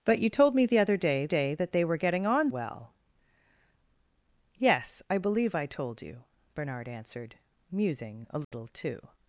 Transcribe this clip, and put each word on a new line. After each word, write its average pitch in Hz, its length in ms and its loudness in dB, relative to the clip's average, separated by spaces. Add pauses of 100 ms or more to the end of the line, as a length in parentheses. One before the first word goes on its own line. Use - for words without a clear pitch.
"But 226 160 4
you 220 100 2
told 285 260 6
me 262 100 6
the 233 140 4
other 202 180 4
day 143 280 2
day 147 300 2
that 175 180 -4
they 175 100 4
were 165 140 0
getting 180 300 0
on 277 240 2
well." 117 480 -6 (1600)
"Yes, 214 520 0
I 196 80 0
believe 208 360 0
I 151 120 -2
told 123 360 -8
you," 117 220 -14 (300)
Bernard 127 340 -8
answered, 117 480 -10 (340)
musing 120 600 -4
a 151 100 -6
little 120 280 -10
too. - 420 -8 (180)